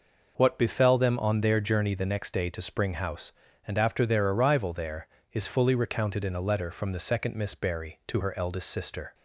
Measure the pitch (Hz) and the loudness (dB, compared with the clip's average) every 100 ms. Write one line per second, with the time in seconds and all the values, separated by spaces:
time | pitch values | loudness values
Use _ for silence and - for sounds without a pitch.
0 | _ _ _ - 127 - 120 - 127 127 | _ _ _ 2 2 4 0 4 4 6
1 | 123 120 107 107 107 110 101 107 104 95 | 2 2 2 2 2 2 2 0 2 0
2 | 95 101 - 98 90 - - - 98 85 | -2 -2 -2 -2 -2 -2 -4 -2 -2 -2
3 | 90 82 - _ _ _ - 101 113 - | -4 -4 -8 _ _ _ -4 0 0 2
4 | 117 110 101 101 135 147 95 85 82 78 | 2 2 2 2 2 2 0 -4 -6 -8
5 | - _ _ 113 - - 127 127 117 - | -12 _ _ -2 0 2 2 2 -2 -2
6 | 107 98 95 90 95 104 87 - 98 90 | -2 -2 -4 -2 0 -2 -2 -4 -4 -2
7 | - 117 120 107 104 - 95 85 80 - | 0 0 -2 -4 -4 -2 -2 -4 -8 -12
8 | - 107 95 95 90 90 - 104 - - | -4 -2 -2 -2 -4 -2 -2 -2 -4 -6
9 | 76 _ | -12 _